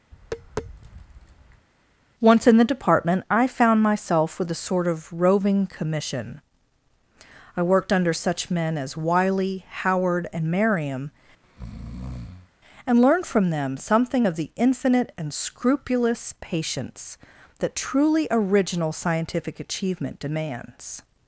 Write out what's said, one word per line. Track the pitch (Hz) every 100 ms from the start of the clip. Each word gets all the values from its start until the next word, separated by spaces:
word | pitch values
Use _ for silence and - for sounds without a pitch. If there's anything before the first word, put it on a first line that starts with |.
| _ - - 466 - - - - - - - - - - - - _ _ _ _ _ _
"Once | 220 226 -
in | 226
the |
Department, | 233 277 - 165 170 180 -
I | 208 254
found | - 233 220
myself | 214 208 - 165 160 -
with | 170
a | 170 -
sort | 180 175
of | 160 -
roving | 170 180 202 202 196 190
commission. | - 156 156 - 131 110 147 _ _ _ _ _ _ _ _ - - - -
I |
worked | 175 190 -
under | 190 175
such | 160 185 170 -
men | 175 160 160
as | 135 160
Wiley, | 160 175 190 190 190 185 -
Howard, | - 190 185 185 175 175
and | 170 160
Merriam, | 180 220 180 110 131 143 _ _ _ _ _ 57 - 58 60 65 64 58 90 - _ _ - -
and | 240
learned | 247 349 349
from | 226 180
them | 151 139 135
something | - 214 247 254 220
of | 165
the | 156 -
infinite | 247 262 262 247 - -
and | 151
scrupulous | - - - 240 277 - 247 240 240 - -
patience | - 165 143 - 117 - - - - - - _
that | 175 -
truly | - 262 311 320 311
original | 233 196 202 190 175 160
scientific | - 175 165 165 170 160 -
achievement | - - 190 180 180 -
demands. | 151 156 156 120 - - - - _ _